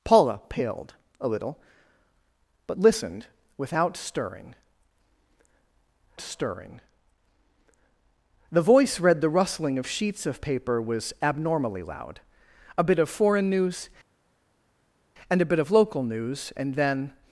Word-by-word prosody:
Paula 225 0 +6
paled - - -6 0.2
a - - -3
little, - - -5 1.1
but - - -6
listened 225 +2 +3 0.3
without - - -1
stirring - - -8 1.6
stirring. - - -8 1.7
The 170 +1 +4
voice 245 +4 +6
read 170 -3 +5
the 160 - +3
rustling 175 -6 0
of 130 - -6
sheets 210 -1 -3
of 150 -5 -5
paper 125 -4 -2
was 115 0 -4
abnormally 145 - -1
loud - - -13 0.6
a 175 - +4
bit 185 0 +3
of 160 - +3
foreign 205 -2 +2
news, 185 -1 -1 1.4
and 180 0 +3
a 175 - +4
bit 175 0 +1
of 155 - 0
local 210 -10 +4
news, 115 +3 -6
and 135 0 -4
then... 140 -1 -1
160 Hz, 120 wpm, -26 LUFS, 135-190 Hz, 1.7 s, Paula